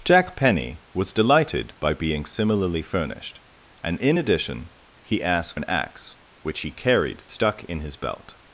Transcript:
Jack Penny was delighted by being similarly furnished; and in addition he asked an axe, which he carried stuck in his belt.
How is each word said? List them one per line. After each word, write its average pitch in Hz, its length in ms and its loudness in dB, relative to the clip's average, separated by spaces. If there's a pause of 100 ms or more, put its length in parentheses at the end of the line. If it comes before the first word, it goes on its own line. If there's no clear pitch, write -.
Jack 180 320 4
Penny 78 440 0 (160)
was 92 180 -2
delighted 113 680 2
by 76 140 2
being 76 320 -2
similarly 98 560 0
furnished; - 580 -6 (440)
and 85 160 -2
in 143 180 2
addition 87 540 0 (320)
he - 200 -2
asked 85 380 -2
an 73 140 -6
axe, - 480 -6 (260)
which 78 200 -6
he 76 100 -8
carried 104 480 0
stuck - 420 -2
in 85 180 -6
his 76 160 -8
belt. - 380 -8 (200)